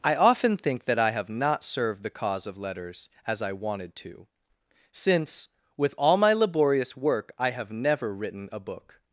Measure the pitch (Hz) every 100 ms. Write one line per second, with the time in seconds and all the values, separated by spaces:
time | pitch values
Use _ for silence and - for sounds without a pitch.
0 | - 147 208 247 233 202 151 127 - 113
1 | 113 113 98 113 143 151 - - 117 98
2 | 104 - 107 95 101 95 98 92 87 87
3 | - _ - 107 101 98 107 101 90 -
4 | - 90 90 _ _ _ _ _ _ -
5 | 196 175 156 - - _ _ - 143 -
6 | 143 190 214 220 214 165 143 139 123 131
7 | 143 117 - - 127 123 104 110 139 147
8 | 113 98 104 95 101 107 98 92 _ _
9 | _